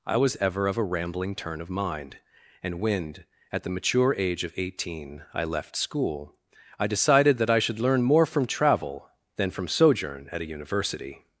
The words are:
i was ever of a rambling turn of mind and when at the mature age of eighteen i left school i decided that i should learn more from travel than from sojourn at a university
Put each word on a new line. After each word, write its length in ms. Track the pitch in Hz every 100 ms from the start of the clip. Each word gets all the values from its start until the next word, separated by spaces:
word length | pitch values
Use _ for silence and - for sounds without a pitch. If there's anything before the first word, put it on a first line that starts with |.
i 120 | - 117
was 180 | 135 -
ever 280 | 98 92
of 120 | 98 101
a 60 |
rambling 520 | 98 87 85 87 92
turn 260 | 98 - 80
of 80 | 87
mind 480 | 92 98 78 69 - _ _ - _
and 160 | 92 87
when 440 | 107 98 78 76 - _ _
at 100 | 98
the 80 | 92
mature 460 | 92 - 123 127 135
age 260 | 92 87
of 80 | 87 -
eighteen 640 | 92 - 90 80 71 73 -
i 120 | -
left 320 | 82 80 -
school 580 | - - 147 107 73 73 _ _ _ - -
i 80 | 104
decided 500 | 104 - 139 143 123
that 140 | 113
i 80 | 113
should 200 | - 107
learn 220 | 123 131
more 240 | 123 156
from 220 | 160 151 127
travel 600 | - 151 104 73 69 - _ _
than 160 | - 95
from 160 | 90 90
sojourn 600 | - 160 120 78 69 69
at 100 | 85
a 60 | 80
university 760 | 76 73 101 92 76 65 - _ _